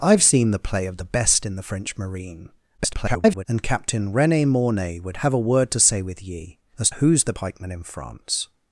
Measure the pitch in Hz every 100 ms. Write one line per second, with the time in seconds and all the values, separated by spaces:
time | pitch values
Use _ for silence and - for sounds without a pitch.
0 | 175 208 - 135 113 101 - 101 92 90
1 | 90 123 113 - 107 95 - 98 101 -
2 | 95 92 92 82 - _ _ _ - -
3 | 104 - 226 180 95 113 - 131 - 113
4 | 101 107 156 160 143 131 123 104 90 85
5 | 92 90 143 131 113 131 127 117 - 104
6 | 92 90 95 85 80 _ _ - - -
7 | 143 156 - 98 95 - 90 90 82 -
8 | 65 110 - - - _ _